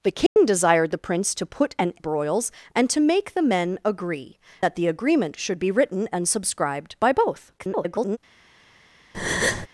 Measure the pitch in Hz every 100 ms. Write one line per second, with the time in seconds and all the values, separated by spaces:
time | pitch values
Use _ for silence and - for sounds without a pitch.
0 | 202 - 339 440 285 185 170 165 160 165
1 | - 175 202 - 180 - - - 175 -
2 | 160 151 147 190 233 - - - 247 311
3 | 302 370 - 370 294 185 175 190 214 190
4 | 180 151 127 - _ - 175 170 170 160
5 | 254 330 165 - - 180 185 196 277 185
6 | 220 175 175 214 185 - 147 143 156 -
7 | 233 285 466 - - _ 185 - 175 196
8 | 233 220 _ _ _ _ _ _ _ _
9 | _ - - - - - -